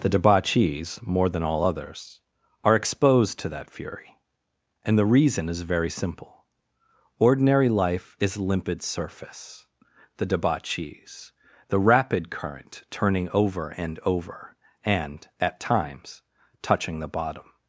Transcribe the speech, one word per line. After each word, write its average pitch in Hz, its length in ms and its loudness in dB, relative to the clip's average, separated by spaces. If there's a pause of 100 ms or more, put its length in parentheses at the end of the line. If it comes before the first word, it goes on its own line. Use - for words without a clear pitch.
The - 80 0
debauchees, 92 920 2
more 92 260 2
than 85 140 -2
all 80 200 0
others, 78 580 -4 (420)
are 107 120 6
exposed 127 640 2
to - 120 -8
that 76 200 -10
fury, - 480 -14 (680)
and 110 140 2
the 104 80 4
reason 120 420 4
is 87 140 -6
very 82 300 -2
simple: - 540 -8 (760)
ordinary 135 500 4
life 90 480 0
is 101 200 -2
limpid 92 440 -2
surface; - 840 -12 (500)
the - 100 -4
debauchees, 85 1080 -4 (340)
the 98 120 0
rapid 104 500 2
current - 600 -12
turning 95 440 0
over 92 380 0
and 80 340 -8
over, 90 500 -4 (300)
and, 82 420 -4 (140)
at 90 180 -2
times, 76 600 -4 (400)
touching 85 380 -2
the 78 100 -8
bottom. 78 420 -8 (160)